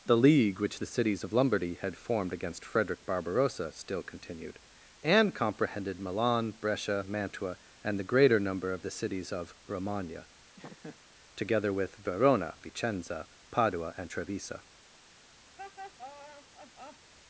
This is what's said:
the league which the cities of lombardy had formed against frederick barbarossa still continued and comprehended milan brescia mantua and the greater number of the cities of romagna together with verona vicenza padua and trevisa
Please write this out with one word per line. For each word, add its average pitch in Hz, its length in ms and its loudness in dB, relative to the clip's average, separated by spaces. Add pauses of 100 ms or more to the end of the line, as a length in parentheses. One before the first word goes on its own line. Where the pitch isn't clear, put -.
the 117 140 6
league 117 420 8
which 101 200 -2
the - 80 -4
cities 110 360 0
of 95 100 -6
lombardy 107 420 2
had 92 200 -6
formed 98 380 -2
against 82 320 -8
frederick 95 400 -2
barbarossa 92 680 -2
still 92 300 -6
continued - 580 -12 (420)
and 196 320 4
comprehended 98 680 -2
milan 113 520 0
brescia 101 540 -2
mantua 98 520 -4 (260)
and 104 160 -2
the 98 40 -6
greater 120 360 6
number 95 320 -2
of 92 100 -6
the 98 80 -4
cities 98 400 -6
of 87 240 -8 (120)
romagna 95 600 -6 (1080)
together 104 380 0
with 95 240 -2
verona 98 640 2
vicenza 85 640 -6 (240)
padua 90 460 2
and 92 160 -10
trevisa 92 500 -8 (2750)